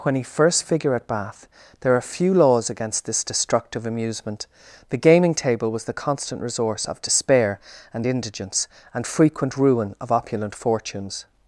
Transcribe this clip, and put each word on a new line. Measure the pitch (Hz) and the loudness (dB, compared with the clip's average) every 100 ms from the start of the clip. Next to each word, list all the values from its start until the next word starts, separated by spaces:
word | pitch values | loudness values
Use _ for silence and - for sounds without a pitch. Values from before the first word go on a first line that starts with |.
When | 147 | 0
he | 135 | -2
first | 120 - 160 - | -4 2 2 2
figure | - 160 143 | -2 -2 0
at | 123 - | -2 -2
Bath, | 110 101 - - _ - _ | -6 -6 -14 -20 _ -20 _
there | 131 | 0
are | 123 | 0
few | - - 180 | 0 -2 2
laws | 190 143 120 110 | 6 6 6 0
against | 110 110 - | -6 -6 -6
this | - 110 | -4 -6
destructive | - - - 120 - 120 | -4 -6 0 -2 -2 -8
amusement. | 113 113 113 110 110 104 - _ - - _ | -6 -4 -4 -6 -8 -10 -12 _ -20 -20 _
The | 127 | 2
gaming | 160 170 175 | 6 6 6
table | 156 139 117 113 | 2 0 0 -2
was | 113 | -4
the | - | -6
constant | - - 139 - 127 | -6 -4 -4 -6 -8
resource | 120 120 113 107 | -6 -2 -2 -2
of | - - | -6 -8
despair | 113 - - 131 107 98 - - - | -2 -2 4 4 4 -2 -10 -20 -10
and | 120 | -4
indigence, | 123 127 113 - 98 - - - - | -2 -2 -6 -10 -6 -6 -6 -14 -12
and | 123 | -8
frequent | 117 - 156 - 135 131 | -6 2 2 2 -4 2
ruin | 139 120 101 - | 4 4 0 -6
of | 117 | -2
opulent | 117 - 110 104 | -2 0 -6 -6
fortunes. | - 120 110 - 101 98 - - _ | -4 -2 -2 -4 -10 -10 -12 -16 _